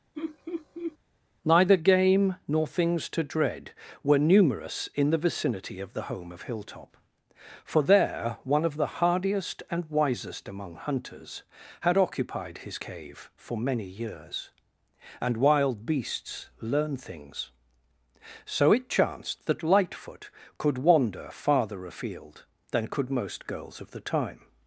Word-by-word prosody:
Neither 180 +4 +7
game 190 +2 +5
nor 155 +1 +1
things 170 -1 0
to 165 - -1
dread 155 +2 -2 0.3
were 145 0 +5
numerous 160 - +4
in 145 0 +2
the 165 - +3
vicinity 120 - -2
of 100 0 -9
the - - -4
home 90 -1 -8
of 85 - -13
Hilltop, 110 -4 -9 0.7
for 155 - +2
there 140 - +4
one 145 +4 +2
of 160 -3 0
the 150 - -2
hardiest 185 +2 +1
and 170 -2 -3
wisest 150 -5 -1
among 100 -4 -10
hunters 135 - -6 0.4
had 175 +2 +3
occupied 190 -3 -1
his - - -8
cave 75 -5 -11
for 120 - -7
many 120 -2 -1
years, 105 +5 -8 0.7
and 120 -2 0
wild 135 -5 +3
beasts 145 -7 -3
learn 145 +4 -1
things. 75 - -9 0.9
So 145 - +4
it 250 +3 +3
chanced - - 0
that - - 0
Lightfoot 180 +2 +1 0.3
could 145 -4 0
wander 135 - +4
farther 110 -10 0
afield 85 - -10 0.3
than 110 -2 0
could 140 -2 -3
most 125 -2 -3
girls - - -8
of - - -14
the - - -10
time. - - -3
145 Hz, 130 wpm, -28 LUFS, 115-170 Hz, 0.9 s, Neither